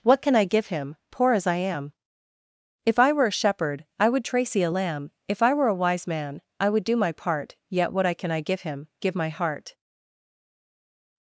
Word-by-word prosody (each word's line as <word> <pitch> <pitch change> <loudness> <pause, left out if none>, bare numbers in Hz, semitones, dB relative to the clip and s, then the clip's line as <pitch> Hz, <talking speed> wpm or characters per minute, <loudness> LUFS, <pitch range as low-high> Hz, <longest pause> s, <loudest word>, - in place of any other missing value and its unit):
What 260 +3 +6
can 280 -3 +4
I 215 -3 +6
give 215 +3 +1
Him, 150 -4 -6 0.2
Poor 250 0 +3
as 200 -5 +1
I 175 -1 +2
am? 170 -6 -4 0.9
If 225 - +3
I 255 +4 +7
were 275 -4 +4
a 205 - -1
shepherd, 165 - 0
I 215 +2 +6
would 260 -1 0
tracy 250 -5 0
a 170 - +1
lamb; 165 -4 -3 0.2
If 205 +2 -2
I 245 +3 +6
were 285 -2 +2
a 190 -4 0
wise 180 0 0
man, 150 -4 -5 0.2
I 200 - +4
would 215 +1 +1
do 230 - +1
my 210 -7 +2
part: 160 -2 -4
Yet 180 -3 0
what 190 -1 +1
I 175 - +2
can 170 0 -6
I 160 - -1
give 185 +5 -3
Him, 150 -3 -8
Give 190 -2 0
my 165 -4 -2
heart. 160 -2 -5
185 Hz, 215 wpm, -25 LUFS, 160-225 Hz, 0.9 s, I